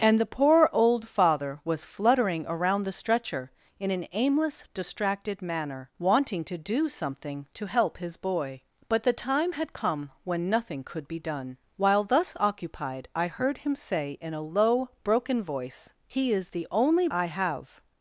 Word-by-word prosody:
And 220 0 +7
the 225 - -1
poor 310 +4 +8
old 230 0 +4
father 150 -9 +2
was 160 -1 -1
fluttering 205 -6 +2
around 180 +4 +1
the 195 - -3
stretcher, 220 - -1 0.3
in 195 -1 -2
an 180 -2 -3
aimless, 285 +6 +1
distracted 200 +2 -3
manner, 150 -7 -5
wanting 195 - +2
to 180 -2 -6
do 230 - 0
something 140 - -6
to 210 - -6
help 230 +2 +1
his 175 -2 -7
boy 145 -9 -3 0.3
but 225 0 +1
the 245 - +4
time 280 +9 0
had 320 -1 -4
come 145 -3 -2
when 175 0 -2
nothing 220 -11 -1
could 150 +1 -9
be 165 0 -6
done. 135 -5 -6 0.2
While 200 +1 +5
thus 275 - +2
occupied 170 -10 -2
I 170 +1 0
heard 260 - -1
him 285 0 -2
say 160 - -4
in 160 -1 -7
a 155 - -5
low, 225 +10 +2
broken 235 +2 +2
voice, 135 -5 -7
"He 265 -2 0
is 190 -4 0
the 170 -2 -5
only 315 - +4
I 180 - 0
have." 175 -1 -4
195 Hz, 170 wpm, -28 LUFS, 160-235 Hz, 0.3 s, poor